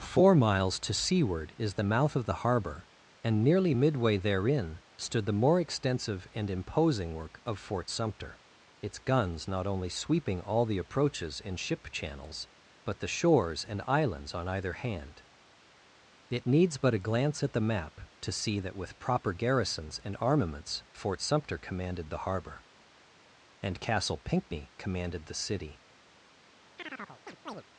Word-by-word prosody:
Four 190 +1 +8
miles 95 - +5
to 110 - -2
seaward 95 - +2
is 105 -5 -3
the 110 - 0
mouth 135 +9 +3
of 130 - -1
the - - -3
harbor, 115 -11 0 0.3
and 110 0 +3
nearly 175 +2 +6
midway 125 -5 +4
therein 100 - +1 0.2
stood 115 -4 -2
the 105 -2 +1
more 155 +9 +6
extensive 125 - -2
and 105 -3 -4
imposing 95 - +1
work 80 0 -11
of - - -4
Fort - - -5
Sumter, 110 -3 -5 0.4
its - - -8
guns 100 -10 0
not 95 0 -2
only 95 -2 -3
sweeping 105 - -1
all 110 +4 +2
the 110 -4 -1
approaches 105 - -1
and 95 -5 -7
ship - - -4
channels, - - -7 0.4
but - - -5
the - - -5
shores 145 - +3
and 105 -3 -6
islands 130 - +1
on 90 0 -5
either 95 -1 -3
hand. 90 - -7 1.1
It 120 0 -3
needs 150 +3 +5
but 130 -3 +3
a 110 - +2
glance 120 +9 0
at 140 - 0
the 120 - +1
map 110 -7 -2 0.2
to - - -4
see 105 -2 -1
that 95 0 -8
with 90 - -10
proper 125 -5 0
garrisons 95 -8 0
and 100 0 -6
armaments 95 - +1
Fort - - -4
Sumter 150 0 0
commanded 90 -3 -7
the 85 - -6
harbor. 90 -6 -5 1.0
and - - -5
Castle - - 0
Pinckney 75 -2 -4
commanded 90 -3 -5
the - - -12
city. 75 -1 -5
105 Hz, 150 wpm, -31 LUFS, 90-130 Hz, 1.1 s, Four